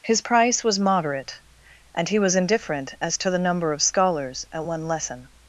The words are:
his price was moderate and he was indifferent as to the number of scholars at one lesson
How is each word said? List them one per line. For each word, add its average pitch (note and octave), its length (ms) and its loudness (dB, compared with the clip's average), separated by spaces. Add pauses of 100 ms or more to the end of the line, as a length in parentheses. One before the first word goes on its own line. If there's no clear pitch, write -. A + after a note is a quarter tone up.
his A3+ 200 0
price A#3+ 420 2
was G#3 160 0
moderate D#3+ 600 0 (520)
and E3 140 -2
he G#3 140 2
was F#3 160 2
indifferent F3+ 640 0
as E3+ 160 -4
to F#3+ 140 -2
the F3+ 100 0
number F3 320 0
of D3 80 -4
scholars D#3 720 0
at D#3+ 100 -6
one D#3+ 280 -6
lesson B2+ 400 -6 (200)